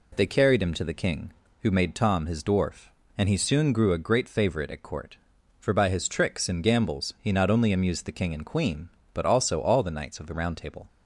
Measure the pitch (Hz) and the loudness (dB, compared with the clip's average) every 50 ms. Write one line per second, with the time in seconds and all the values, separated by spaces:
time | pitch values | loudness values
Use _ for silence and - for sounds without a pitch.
0 | _ _ - - 101 - - 143 135 135 131 110 98 85 80 - 87 76 - - | _ _ -2 -2 -2 0 4 4 6 6 4 4 2 -2 -2 -2 -4 -6 -4 -2
1 | - 95 76 67 - 82 - _ _ _ _ _ - 113 92 95 90 82 - - | -2 -2 -2 -2 -6 -12 -14 _ _ _ _ _ 0 2 2 4 2 0 0 0
2 | 120 107 98 87 78 80 85 76 - - 101 101 82 - - - - - _ _ | 0 2 2 0 -2 -4 -6 -4 -2 0 2 2 0 -2 -4 -14 -20 -20 _ _
3 | _ _ _ - 101 98 101 92 - - 139 143 156 147 120 113 110 98 87 85 | _ _ _ 0 2 2 2 0 2 2 2 2 2 2 2 4 4 2 2 0
4 | 80 - 110 123 - - - 113 104 92 78 78 71 - - - - - - 69 | 0 0 0 0 0 -2 0 0 0 0 0 -4 -6 -6 -8 -14 -12 -10 -10 -10
5 | - - - _ _ _ _ _ _ _ _ _ - - 101 98 101 92 95 90 | -10 -12 -20 _ _ _ _ _ _ _ _ _ -4 0 2 2 2 2 0 -2
6 | - - - - 180 - - - - - 90 85 85 107 117 120 113 80 73 69 | -4 -4 0 0 -2 -2 -2 -6 -6 -4 -4 0 2 2 2 2 2 0 -2 -6
7 | - - - _ _ 107 95 95 95 92 107 120 117 107 98 92 92 90 85 - | -8 -12 -12 _ _ 0 2 2 4 4 4 2 2 2 2 2 2 0 0 -2
8 | - - - - 95 87 78 76 - - - 160 165 104 76 73 87 - _ _ | -6 -10 -6 -4 -4 -4 -4 -6 -10 -6 -4 -2 -2 -2 -4 -6 -12 -16 _ _
9 | _ _ _ 87 78 82 110 127 - - - 78 - 90 113 135 107 90 78 76 | _ _ _ -4 0 2 2 2 2 0 -2 0 2 2 2 2 2 -2 -4 -6
10 | 73 - - - 78 80 80 80 82 87 82 - - 76 - - - - _ _ | -8 -10 -12 -16 -12 -8 -6 -4 -2 -4 -4 -6 -10 -12 -12 -14 -20 -20 _ _
11 | _ | _